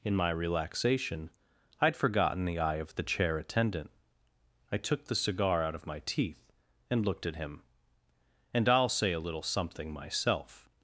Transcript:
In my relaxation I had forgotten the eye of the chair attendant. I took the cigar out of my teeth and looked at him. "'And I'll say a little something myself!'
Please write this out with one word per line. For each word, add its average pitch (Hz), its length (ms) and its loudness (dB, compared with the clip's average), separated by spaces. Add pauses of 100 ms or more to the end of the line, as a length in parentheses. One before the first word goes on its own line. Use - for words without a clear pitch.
In 101 120 2
my 87 160 4
relaxation 85 960 0 (500)
I 151 80 6
had 160 120 2
forgotten 95 480 2
the 85 140 -2
eye 78 180 0
of 80 180 -6
the - 80 -2
chair 82 340 0
attendant. 87 540 -2 (800)
I 104 60 -2
took - 300 -2
the 113 100 -2
cigar 92 480 2
out 80 100 -2
of 80 120 -10
my 78 140 -6
teeth - 500 -4 (380)
and 117 160 2
looked 92 220 0
at 80 100 -4
him. 73 260 -8 (920)
"'And 117 140 4
I'll 127 220 4
say 101 240 0
a 82 80 0
little 80 220 -4
something 82 500 -4
myself!' 76 760 -4 (160)